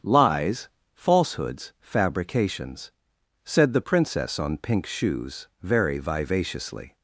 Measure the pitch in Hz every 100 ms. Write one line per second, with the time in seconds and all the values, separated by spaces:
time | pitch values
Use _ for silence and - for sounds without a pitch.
0 | 98 139 120 76 78 117 - _ _ _
1 | - 180 165 - 64 65 - _ - 117
2 | 92 73 85 123 98 - 65 65 - _
3 | _ _ _ _ - - 143 127 - 180
4 | 160 - 62 - 73 78 - 104 - -
5 | 110 65 65 - - _ 92 117 87 71
6 | 73 78 73 92 82 64 - 53 53 _